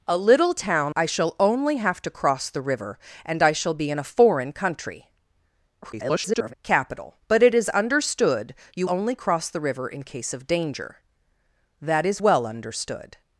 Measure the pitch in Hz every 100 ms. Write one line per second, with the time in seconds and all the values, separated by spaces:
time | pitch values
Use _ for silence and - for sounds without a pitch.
0 | - 175 202 277 349 349 202 165 143 151
1 | 165 - 165 - 202 247 294 285 208 180
2 | 160 - 151 131 - 143 135 127 104 -
3 | - - - 160 156 156 175 156 147 147
4 | 139 - 240 151 127 - 190 156 - 78
5 | _ _ _ _ _ _ _ _ - 110
6 | 127 165 - 220 139 - - 165 131 -
7 | - _ _ 220 247 233 208 202 226 285
8 | - - 180 117 107 - - - 185 180
9 | 214 254 - 165 - 165 147 131 127 139
10 | 135 127 - 131 131 170 160 127 78 -
11 | _ _ _ _ _ _ _ _ 143 156
12 | 175 196 202 156 117 113 110 - - 117
13 | - - _